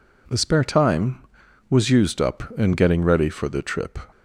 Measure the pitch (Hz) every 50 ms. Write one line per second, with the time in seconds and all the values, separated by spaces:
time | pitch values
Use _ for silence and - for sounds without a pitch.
0 | _ _ _ _ _ - 127 117 - _ 165 156 135 - - 151 151 123 85 78
1 | 98 127 131 - - _ _ _ _ _ _ _ _ _ 131 127 107 117 127 123
2 | 104 82 - - 71 64 - _ - - - - 110 95 90 - 92 87 87 85
3 | 85 85 85 80 78 78 - - - 71 67 69 - - - - - - _ -
4 | - - _ _